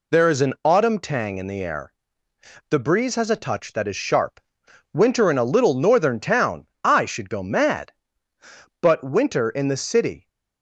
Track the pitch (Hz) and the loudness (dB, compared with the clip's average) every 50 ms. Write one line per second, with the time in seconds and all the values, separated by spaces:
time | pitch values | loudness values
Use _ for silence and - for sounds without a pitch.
0 | _ _ 151 165 165 170 156 123 139 135 - _ _ 151 170 196 220 233 220 190 | _ _ 2 4 4 4 4 2 0 0 0 _ _ 4 4 4 4 2 0 -2
1 | - - 147 123 110 104 95 95 92 95 98 98 92 85 78 73 69 - _ _ | -4 -6 -6 -4 -4 -4 -6 -6 -6 -6 -6 -6 -6 -6 -6 -8 -10 -12 _ _
2 | _ _ _ _ _ _ _ _ _ - - - _ _ 156 143 110 139 175 214 | _ _ _ _ _ _ _ _ _ -20 -20 -20 _ _ -2 -2 0 0 0 0
3 | 247 262 - 233 226 214 220 - - 131 107 101 - - _ 110 101 101 95 - | 0 -2 -4 -4 -2 -2 -4 -4 -4 -6 -6 -6 -8 -8 _ -4 -4 -4 -6 -8
4 | - - 151 135 87 - _ - _ _ _ _ _ _ - _ _ _ - 143 | -4 0 0 0 0 -2 _ -20 _ _ _ _ _ _ -20 _ _ _ 0 2
5 | 202 262 - - 220 175 147 131 117 120 156 247 254 185 135 127 147 196 254 233 | 2 2 4 2 2 2 2 2 0 2 2 2 2 2 2 2 2 2 4 4
6 | 160 139 120 107 - 160 214 247 202 120 87 73 71 _ _ _ - 220 294 269 | 2 0 -2 -2 -2 -2 0 0 0 -2 -4 -8 -14 _ _ _ 0 2 2 2
7 | 120 98 - - 104 95 113 98 92 95 131 214 285 302 127 78 73 - _ _ | 0 -2 -8 -10 -8 -8 -8 -8 -6 -4 -2 0 0 0 -2 -4 -8 -14 _ _
8 | _ _ _ _ _ _ _ _ _ - - - - _ _ _ - 170 160 - | _ _ _ _ _ _ _ _ _ -20 -20 -20 -20 _ _ _ 2 2 2 2
9 | - 131 139 208 285 285 - 147 117 110 - 143 139 139 139 131 - - - 233 | -2 -2 0 0 0 0 0 0 -2 0 -2 -2 -2 -2 -2 -4 -6 0 0 0
10 | 196 127 85 69 _ _ _ _ _ _ _ _ | 0 0 -8 -10 _ _ _ _ _ _ _ _